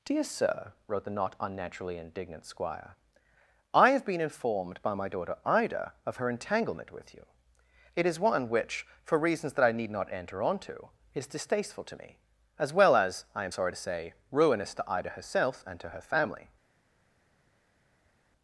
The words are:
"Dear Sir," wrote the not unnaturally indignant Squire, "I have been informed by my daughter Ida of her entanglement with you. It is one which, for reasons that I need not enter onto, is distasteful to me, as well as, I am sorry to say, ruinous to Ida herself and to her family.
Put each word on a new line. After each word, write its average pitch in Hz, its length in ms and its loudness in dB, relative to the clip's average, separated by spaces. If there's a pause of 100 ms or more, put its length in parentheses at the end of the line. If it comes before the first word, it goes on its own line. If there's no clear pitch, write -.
"Dear 294 200 0
Sir," - 500 -2 (140)
wrote 101 160 -2
the 104 80 -8
not 101 280 -2
unnaturally 95 580 -6
indignant 82 460 -10
Squire, - 520 -8 (760)
"I 220 200 10
have 277 120 2
been 180 160 -2
informed 104 600 -2
by 107 140 0
my 98 120 -4
daughter 90 380 -4
Ida 202 480 0 (140)
of 117 80 -6
her 123 120 -2
entanglement 123 640 -4
with - 220 -16
you. - 140 -20 (680)
It 175 120 2
is 160 120 0
one 156 300 2
which, - 380 0 (160)
for 160 160 2
reasons 156 340 0
that 135 120 6
I 117 60 6
need 113 200 -4
not 101 200 -2
enter 92 300 -6
onto, - 480 -4 (240)
is 135 140 -6
distasteful - 560 -4
to - 140 -12
me, - 220 -18 (400)
as 147 140 -2
well 175 240 8
as, 95 300 2 (100)
I 104 80 -2
am 92 80 -4
sorry 90 220 0
to 87 80 -4
say, 85 380 -6 (180)
ruinous 131 420 4
to - 140 -6
Ida 90 220 -2
herself - 540 -2
and 90 140 -12
to 85 120 -12
her 95 100 -12
family. 135 500 -2 (1900)